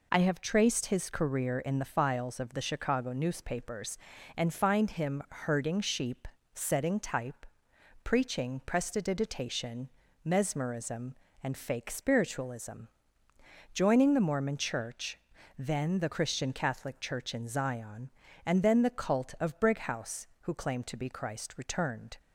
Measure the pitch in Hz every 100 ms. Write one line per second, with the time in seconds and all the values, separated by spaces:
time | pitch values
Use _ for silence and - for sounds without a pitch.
0 | _ 180 180 180 - 214 226 - - 190
1 | - - 151 131 127 127 135 135 135 -
2 | 143 123 123 - 123 135 - 147 - 131
3 | 123 127 165 170 - 123 - 113 - -
4 | - - - - 170 - 196 208 214 -
5 | 147 139 - - - 147 127 190 - -
6 | 127 123 - _ _ - - 147 160 208
7 | - 131 120 - - _ _ _ - -
8 | - 240 254 - 123 135 - 175 - 214
9 | 190 185 220 - 123 - 123 117 131 _
10 | _ _ 156 185 196 147 127 120 - 117
11 | 123 139 _ _ 135 131 - 120 - -
12 | - 269 165 - 127 117 - 113 113 _
13 | _ _ _ _ - - - - 190 240
14 | 277 277 170 143 139 143 - 139 117 -
15 | - - _ - - - 135 147 156 190
16 | 165 - 160 - 135 - 143 131 143 -
17 | - 127 - 117 117 135 135 120 110 107
18 | 131 _ - - - 185 208 233 240 247
19 | - 135 131 - 165 - 220 220 - 117
20 | - - - _ - 160 151 127 120 113
21 | 127 - 117 110 - - - - 156 110
22 | 113 - _